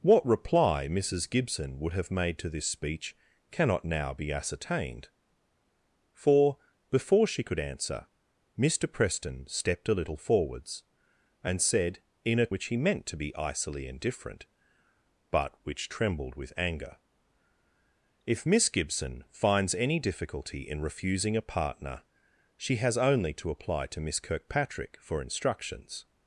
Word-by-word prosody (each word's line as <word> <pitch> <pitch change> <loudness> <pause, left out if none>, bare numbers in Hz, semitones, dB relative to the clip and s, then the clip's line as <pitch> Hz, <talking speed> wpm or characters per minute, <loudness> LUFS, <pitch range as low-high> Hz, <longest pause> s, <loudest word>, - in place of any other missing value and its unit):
What 200 - +8
reply 115 - +4
Missus 90 0 -1
Gibson 85 - -1
would 80 +2 -3
have 90 -1 -3
made 90 -3 0
to 90 - -5
this 80 -2 -3
speech 75 +2 -4 0.3
cannot - - +2
now 75 -4 -2
be 75 +2 -5
ascertained; 70 -3 -4 1.0
for, 145 -1 +6 0.3
before 195 - +5
she 125 - -2
could - - -3
answer, 70 -2 -4 0.5
Mister - - +3
Preston 65 +1 -1
stepped 90 - -1
a 110 - +5
little 80 -4 -3
forwards, 75 - 0 0.6
and 90 0 -1
said, 85 +2 +4 0.2
in 115 +1 +3
a 115 -4 +3
which 95 -1 -3
he 120 - -2
meant 190 +12 +1
to - - -5
be 75 -1 -6
icily 70 -3 -3
indifferent, 65 0 -6 0.9
but - - +1
which - - -5
trembled 75 - -2
with - - -10
anger, 85 -4 -3 1.3
"If 115 +4 0
Miss 220 +7 +7
Gibson 65 -5 -2
finds 100 -2 +3
any 145 +7 +2
difficulty 70 - -5
in 75 0 -6
refusing 95 +7 -1
a 110 - +1
partner, - - -5 0.5
she 130 - 0
has 120 0 +2
only 125 - +3
to - - -6
apply - - -3
to - - -8
Miss 75 -1 -1
Kirkpatrick - - -3
for - - -4
instructions." - - -4
90 Hz, 140 wpm, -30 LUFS, 75-120 Hz, 1.3 s, What